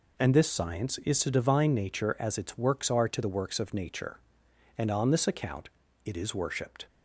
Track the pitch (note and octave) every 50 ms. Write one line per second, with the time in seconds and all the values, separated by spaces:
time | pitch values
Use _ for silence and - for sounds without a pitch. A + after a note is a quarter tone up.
0 | _ _ _ _ C3 B2+ C3 D3+ D#3+ - - - E2+ E2+ E2+ F2+ A#2 C3+ - -
1 | - - C#3+ - - C#3+ B2+ C3 A#2 C3+ C3+ C#3+ D3+ F#3 C#3 A2 G2 F#2+ - -
2 | G#2+ G#2+ - - A2+ A2 - - F#2+ - - - A#2 C3 C#3 - - - B2 A#2+
3 | A#2 A2 - - - G2+ F#2 G2 F#2+ - - - A2+ - - G2+ F2+ E2 - -
4 | - - - - _ _ _ _ _ _ _ _ _ _ _ - A2+ G#2+ G#2 G#2
5 | A2+ C3 D3+ D#3+ - G3+ F#3 - - - C#2+ C#2 - - _ _ _ _ _ _
6 | _ A2+ G2 E2+ F#2 A2 - G2 F2 D#2+ - - - - _ - - _ _ _